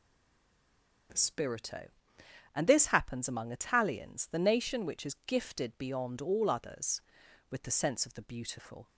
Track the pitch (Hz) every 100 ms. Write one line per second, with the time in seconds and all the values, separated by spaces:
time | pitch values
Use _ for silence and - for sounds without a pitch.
0 | _ _ _ _ _ _ _ _ _ _
1 | _ - - - 139 113 - 90 90 _
2 | _ - - - - 139 170 302 - 180
3 | - 127 127 120 117 120 - 247 202 107
4 | - - - 165 190 240 - 247 170 -
5 | - - - 254 - - 120 - 131 131
6 | 127 123 143 208 208 120 - - - -
7 | _ - - - _ 131 - - 156 117
8 | 117 - 107 120 117 - - - -